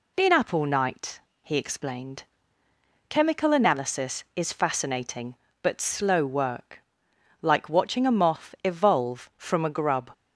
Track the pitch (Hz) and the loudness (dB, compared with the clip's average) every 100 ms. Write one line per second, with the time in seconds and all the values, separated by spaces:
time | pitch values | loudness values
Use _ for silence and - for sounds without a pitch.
0 | _ - 381 339 - 165 147 139 127 - | _ 0 4 4 2 -2 0 0 0 -4
1 | - - _ _ - 147 - - 143 123 | -14 -14 _ _ -4 -4 -4 -8 -8 -8
2 | 131 135 - _ _ _ _ _ _ _ | -12 -14 -18 _ _ _ _ _ _ _
3 | _ 302 311 302 311 294 196 143 135 - | _ 2 2 2 2 4 4 2 -2 -6
4 | 131 - - - 170 - 170 - 143 127 | -6 -8 -10 -6 -6 -2 -2 -2 -4 -4
5 | 123 123 120 123 _ _ - - - - | -6 -10 -12 -14 _ _ -2 -2 -6 -4
6 | 202 180 139 135 131 120 _ - _ _ | 0 2 2 0 -2 -4 _ -20 _ _
7 | _ _ _ _ 160 151 - 165 - 254 | _ _ _ _ 0 0 2 0 0 0
8 | 262 220 170 156 - - 190 170 208 151 | 2 4 2 0 -12 -6 -4 2 4 4
9 | 123 123 - _ - 175 160 147 151 131 | 0 -6 -14 _ -4 -2 0 -2 0 -2
10 | 123 - _ | -4 -20 _